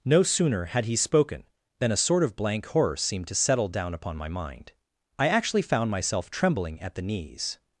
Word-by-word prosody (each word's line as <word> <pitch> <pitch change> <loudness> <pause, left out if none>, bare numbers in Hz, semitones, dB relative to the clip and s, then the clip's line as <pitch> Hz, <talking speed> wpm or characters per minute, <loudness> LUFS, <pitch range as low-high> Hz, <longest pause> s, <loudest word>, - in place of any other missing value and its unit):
No 160 +8 +7
sooner 150 - +2
had 110 +7 -1
he 115 +1 -2
spoken 150 +6 +3 0.3
than 120 -3 +1
a 105 - -1
sort 175 - +4
of 115 - -1
blank 105 0 -3
horror 160 - +1
seemed 90 -4 -2
to 100 - -9
settle 120 +1 +3
down 90 -1 -5
upon 85 -1 -8
my 80 0 -8
mind. 80 -6 -9 0.5
I - - +4
actually 220 -2 +3
found 115 - 0
myself 90 -2 -2
trembling 90 - -1
at 95 - -10
the 95 - -7
knees. 95 -5 -5
105 Hz, 200 wpm, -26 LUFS, 90-145 Hz, 0.5 s, No